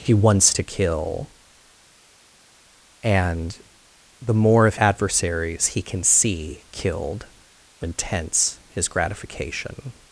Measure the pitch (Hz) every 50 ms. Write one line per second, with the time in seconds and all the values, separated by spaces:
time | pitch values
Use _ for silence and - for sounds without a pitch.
0 | - - 117 101 101 110 104 95 - - - - 98 - - - 98 87 80 78
1 | 80 85 85 - 147 - - - _ _ _ _ _ _ _ _ _ _ _ _
2 | _ _ _ _ _ _ _ _ _ _ _ _ _ _ _ _ _ _ _ _
3 | - 113 101 95 90 87 85 82 82 82 - - - - _ _ _ _ _ _
4 | _ _ _ _ 123 113 110 107 110 110 113 117 110 107 - - 110 104 101 -
5 | 104 95 - - - 87 85 82 82 82 82 - - - - 104 90 - - 92
6 | 85 - - - - 117 92 80 78 78 - - - - - - - 95 82 87
7 | - 73 92 113 - - - - - _ _ _ _ _ _ _ - 85 82 -
8 | - - 110 87 80 - - - - - - - - - - 98 - - - 92
9 | 82 - 98 - - - - - - 69 - - - - - - - 131 - -
10 | - -